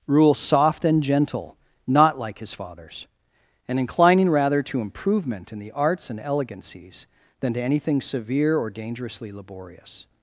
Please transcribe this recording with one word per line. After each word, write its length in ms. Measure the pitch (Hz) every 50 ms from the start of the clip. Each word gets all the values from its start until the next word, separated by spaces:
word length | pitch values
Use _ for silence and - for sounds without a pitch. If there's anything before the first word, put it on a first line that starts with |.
| _
Rule 260 | - 139 151 156 151 139
soft 520 | - - - 156 139 147 156 156 - -
and 160 | 160 160 160
gentle, 560 | 143 131 139 143 147 139 - 107 85 76 - _ _ _ _ _ _
not 320 | - 131 147 156 160 143 131
like 200 | 117 110 101 -
his 140 | 110 101
father's, 560 | - - 98 90 85 85 82 76 - - - _ _ _ _ _ _ _ _ _ _ _ _
and 120 | - 123 131
inclining 500 | 127 117 - - 170 175 185 190 190 180
rather 340 | 156 143 139 139 143 143 135
to 180 | - - 131
improvement 720 | 107 101 - - - 196 208 214 165 131 110 92 90 - 110
in 60 | 104
the 120 | 101 107
arts 380 | - 143 147 156 180 175 - -
and 100 | 113 104
elegancies 880 | - 147 143 147 135 113 104 92 - - - 92 85 92 - - - _ _ _ _ _ _ _
than 120 | - 127 113
to 80 | 120
anything 400 | 123 127 143 147 - 160 147 135
severe 560 | - - - 123 110 107 127 143 151 156 160
or 120 | 151 117 110
dangerously 640 | 98 110 110 113 117 120 123 113 - - 120 104
laborious. 760 | 101 101 98 98 98 92 92 90 87 90 _ - - - - _ _ _